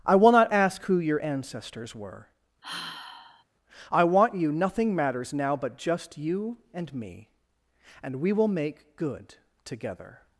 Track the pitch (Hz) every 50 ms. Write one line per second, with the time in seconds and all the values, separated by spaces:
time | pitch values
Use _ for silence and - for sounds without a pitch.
0 | _ - 185 190 208 233 240 233 226 226 214 202 196 185 - - - - 190 175
1 | 170 151 151 147 - 156 143 135 127 - - 117 - - - 113 120 113 - 113
2 | 104 95 104 104 107 _ _ _ _ _ _ _ - - - - - - - -
3 | - - - - - - _ _ _ _ _ _ _ _ - - - - - 165
4 | 175 170 180 196 214 240 202 185 165 151 147 160 185 196 - - 226 226 196 165
5 | 147 139 123 123 127 - 147 143 139 139 143 135 139 127 123 - - 170 165 170
6 | - - - 147 147 156 175 196 214 226 240 - _ _ - 175 175 139 135 123
7 | 110 92 87 95 101 _ _ _ _ _ _ _ _ _ _ _ _ - - -
8 | - 139 131 131 156 190 208 208 220 214 196 165 147 151 147 _ _ _ _ -
9 | 165 147 110 92 101 - - _ _ _ _ _ _ - 143 110 117 110 92 -
10 | 90 98 120 - _ _ _